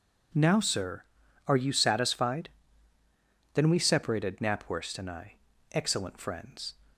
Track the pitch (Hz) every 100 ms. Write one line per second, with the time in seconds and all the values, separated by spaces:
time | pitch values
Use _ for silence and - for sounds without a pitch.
0 | _ _ _ 151 156 208 196 110 92 95
1 | - _ _ _ - 135 135 - 123 110
2 | 123 - 123 143 - _ _ _ _ _
3 | _ _ _ _ _ - 156 175 - 151
4 | - 110 98 92 110 104 - 85 - -
5 | 95 85 87 - _ _ _ 160 - 110
6 | 90 - - 82 - - - - -